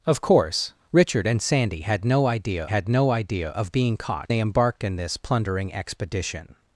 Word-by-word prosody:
Of - - +2
course - - +3 0.2
Richard 155 - +4
and 115 -1 +1
Sandy 115 - +1
had 105 +2 -2
no 130 +3 +3
idea 100 -8 -3
had 105 -1 -2
no 130 +2 +3
idea 95 -8 -3
of 100 +3 -5
being 120 -2 +1
caught - - -6
they 115 -1 +1
embarked 120 +3 +1
in 95 -3 -3
this 85 -3 -4
plundering 95 -7 -3
expedition. - - -7
110 Hz, 180 wpm, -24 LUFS, 95-120 Hz, 0.2 s, Richard